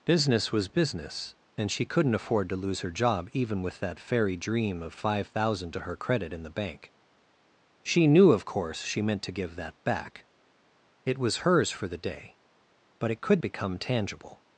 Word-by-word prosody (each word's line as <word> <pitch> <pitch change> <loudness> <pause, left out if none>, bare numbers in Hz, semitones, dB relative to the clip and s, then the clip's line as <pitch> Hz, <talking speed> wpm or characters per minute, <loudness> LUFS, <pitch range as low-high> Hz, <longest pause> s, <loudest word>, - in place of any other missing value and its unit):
Business 145 - +4
was 105 -4 +1
business 100 - -2 0.2
and 105 -2 -1
she 125 - 0
couldn't 135 -8 +2
afford 100 -1 0
to 95 - -2
lose 95 0 -3
her 95 - -5
job 95 0 0
even 110 -8 -1
with 90 -1 -6
that 90 -3 -5
fairy 110 -7 0
dream 105 0 -2
of 80 -1 -11
five 105 -2 -1
thousand 105 -6 -2
to - - -5
her - - -7
credit - - -2
in 85 - -9
the 80 - -12
bank. 90 -3 -7 0.9
She 170 -3 +5
knew, 180 +6 +11
of 95 - +2
course, - - -4
she 105 - -2
meant 105 -2 -1
to 100 - -6
give 90 -3 -6
that 85 -3 -9
back. - - -4 0.8
It 130 0 -1
was 120 -4 0
hers - - +6
for - - -5
the - - -9
day, - - -9 0.6
but 115 -1 -1
it 115 - -5
could 205 -5 +4
become 95 - -4
tangible. 115 -6 -4
105 Hz, 190 wpm, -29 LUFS, 90-120 Hz, 0.9 s, knew